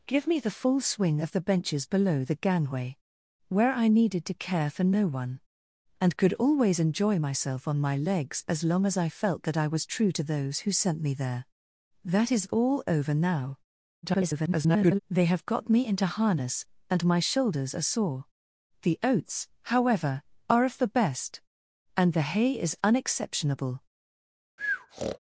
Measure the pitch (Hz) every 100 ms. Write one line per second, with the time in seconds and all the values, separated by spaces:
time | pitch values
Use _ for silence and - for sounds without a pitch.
0 | - 277 302 330 226 - 254 269 - -
1 | 180 151 160 190 170 185 - 147 - 196
2 | 196 143 131 151 196 180 139 127 123 139
3 | _ _ _ _ _ 190 247 254 226 214
4 | 226 180 - 180 - 180 147 - 185 202
5 | 196 131 127 127 _ _ _ _ _ _
6 | 180 - 185 - 254 302 220 170 160 151
7 | 208 190 147 135 143 131 - 147 143 139
8 | 160 190 131 - - 156 165 180 196 185
9 | 165 - 208 160 - 156 151 160 - -
10 | 208 165 151 151 139 143 208 185 190 160
11 | 147 135 131 123 - _ _ _ _ _
12 | 180 190 233 247 180 220 247 277 - 160
13 | 143 147 175 160 131 139 _ _ _ _
14 | 170 185 180 151 160 175 156 185 185 196
15 | _ 185 170 180 - 226 - 226 254 190
16 | 185 190 220 165 127 - - - _ 180
17 | 175 175 - 262 254 151 135 - - 240
18 | 190 131 - _ _ _ _ _ 180 165
19 | 247 220 - - - _ - 247 247 202
20 | 147 135 _ - - 233 254 - 226 247
21 | 185 131 - - _ _ _ _ _ -
22 | 180 165 147 185 247 269 - - 208 254
23 | - - 214 - 147 135 131 127 _ _
24 | _ _ _ _ _ - 807 - - -
25 | - - _